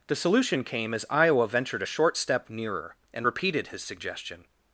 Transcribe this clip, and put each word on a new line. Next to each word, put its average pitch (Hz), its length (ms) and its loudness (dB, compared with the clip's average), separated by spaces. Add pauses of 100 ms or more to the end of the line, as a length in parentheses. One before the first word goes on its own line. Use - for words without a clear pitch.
The 147 80 0
solution 180 480 2
came 113 300 -4
as 110 160 -4
Iowa 143 380 6
ventured 120 360 -2
a 95 40 0
short - 320 0
step - 340 -2
nearer, 107 460 -6 (180)
and 120 140 -2
repeated 139 440 0
his 95 140 -14
suggestion. 85 600 -12 (280)